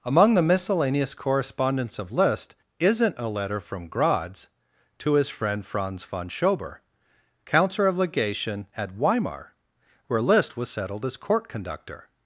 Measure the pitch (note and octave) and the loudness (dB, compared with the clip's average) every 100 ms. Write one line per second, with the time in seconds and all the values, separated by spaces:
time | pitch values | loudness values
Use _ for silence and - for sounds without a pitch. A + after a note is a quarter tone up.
0 | B2+ D3 G#3+ G#3+ D#3+ F#3 - F#3 C#3 C#3 | 2 4 6 6 4 2 2 0 2 0
1 | C3+ - C#3 C3+ B2+ - C3 C3+ A#2+ - | -2 -2 0 0 -2 -2 0 0 -4 -6
2 | F#2 B2+ F3+ G#2+ - - _ _ F3 A3 | -4 0 2 0 -6 -14 _ _ 0 2
3 | A3+ - A#2 G#2 G2 G#2 - F#2+ E2+ A#2 | 0 0 -4 -2 -2 -4 -6 -8 -6 0
4 | D#3 A2 E2+ F#2+ - _ _ _ _ _ | 2 2 -2 -10 -14 _ _ _ _ _
5 | D3+ D3 C3+ - G#2+ G#2 G2 G#2 F#2+ F#2+ | 2 2 2 -2 -2 -2 -4 -4 -4 -6
6 | - F#2 F2+ - F#3 F3+ D#2+ - _ _ | -8 -8 -6 0 0 0 -6 -14 _ _
7 | _ _ _ _ - D#3 F#3 G3+ G3 F3+ | _ _ _ _ 2 2 4 2 0 2
8 | F3+ - G#2+ G2+ - G2+ G2 - G2 F#2+ | 0 0 0 -2 -4 -6 -8 -8 -8 0
9 | D3 A#3+ C3 C#2+ - _ _ _ _ _ | 0 2 -2 -6 -14 _ _ _ _ _
10 | _ A#2 B2+ G#3+ - - A#2+ - F#2 G#2 | _ 0 4 4 2 -4 -4 -4 -6 -4
11 | B2+ - - A3+ A3+ A2 F2 D2+ - D#2+ | -6 -8 0 0 0 -10 -8 -10 -10 -16
12 | - _ | -18 _